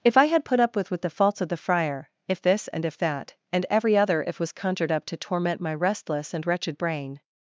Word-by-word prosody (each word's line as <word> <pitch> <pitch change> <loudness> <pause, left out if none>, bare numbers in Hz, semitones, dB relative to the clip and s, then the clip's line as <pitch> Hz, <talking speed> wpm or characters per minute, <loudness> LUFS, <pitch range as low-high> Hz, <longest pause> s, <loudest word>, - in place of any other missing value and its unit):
If 240 +1 +6
I 270 - +10
had 320 0 +2
put 250 -2 +3
up 235 -2 +3
with 195 -2 -2
with 180 -2 -3
the 180 - -1
faults 200 +5 +2
of 180 - -1
the 175 - -2
friar, 160 -5 -1 0.2
if 190 -2 -1
this 190 +4 +2
and 160 - -4
if 160 - -4
that, 150 -6 -2 0.2
and 180 0 +1
every 215 0 +4
other 185 -7 +4
if - - -6
was 165 -1 -3
conjured 185 -4 -1
up 155 - -1
to 165 - -6
torment 175 -2 -2
my 160 -3 -3
restless 160 -4 -2
and 165 -2 -4
wretched 175 -3 -1
brain. 145 -5 -4
175 Hz, 250 wpm, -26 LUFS, 160-200 Hz, 0.2 s, I